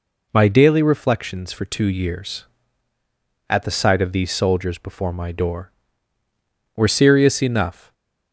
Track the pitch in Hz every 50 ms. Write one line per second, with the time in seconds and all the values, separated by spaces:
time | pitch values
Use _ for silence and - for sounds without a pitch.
0 | _ _ _ _ _ _ - 110 107 104 101 131 139 156 151 156 151 151 147 -
1 | - 131 117 - - - - 92 92 - - - 98 - - - 110 101 95 92
2 | 92 87 87 95 98 - - - _ _ _ _ _ _ _ _ _ _ _ _
3 | _ _ _ _ _ _ _ _ _ _ 101 101 - 104 - - - 107 95 92
4 | 95 90 92 92 92 90 - - 104 95 92 90 92 90 85 - - 95 - -
5 | 98 87 87 87 87 87 85 87 90 87 85 85 90 _ _ _ _ _ _ _
6 | _ _ _ _ _ _ _ _ _ _ _ _ _ _ _ - 113 104 - -
7 | 139 139 139 139 139 135 - - 135 127 117 110 87 85 - _ _ _ _ _
8 | _ _ _ _ _ _